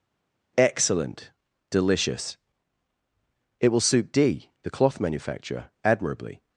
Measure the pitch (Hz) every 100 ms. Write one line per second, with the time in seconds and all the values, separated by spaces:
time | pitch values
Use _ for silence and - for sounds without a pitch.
0 | _ _ _ _ _ - 127 - - 92
1 | 67 - - _ _ _ _ 95 92 92
2 | - 67 - - _ _ _ _ _ _
3 | _ _ _ _ _ _ 120 113 - 127
4 | 101 139 143 101 - _ - - 135 -
5 | 90 73 - - - 62 - _ 107 110
6 | 85 62 58 - _